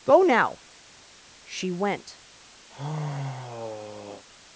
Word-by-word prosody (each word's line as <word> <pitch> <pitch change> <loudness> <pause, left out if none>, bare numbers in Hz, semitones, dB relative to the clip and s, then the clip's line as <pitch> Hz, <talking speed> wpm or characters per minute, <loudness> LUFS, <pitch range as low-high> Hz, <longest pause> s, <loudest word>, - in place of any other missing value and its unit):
Go 310 +7 +9
now." 365 - +5 0.9
She 185 -1 -5
went. 190 0 -3
200 Hz, 55 wpm, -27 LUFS, 185-305 Hz, 0.9 s, Go